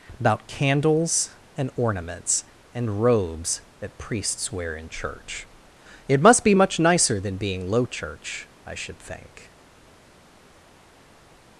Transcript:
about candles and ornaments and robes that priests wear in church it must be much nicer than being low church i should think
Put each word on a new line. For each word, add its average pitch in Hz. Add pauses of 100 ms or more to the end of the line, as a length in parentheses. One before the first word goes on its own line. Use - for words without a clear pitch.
(180)
about 110
candles 151 (260)
and 131
ornaments 87 (280)
and 110
robes 92 (180)
that -
priests -
wear 85
in 80
church - (600)
it 139
must 233
be 208
much 190
nicer 165
than 95
being 92
low 117
church - (180)
i 82
should -
think - (2000)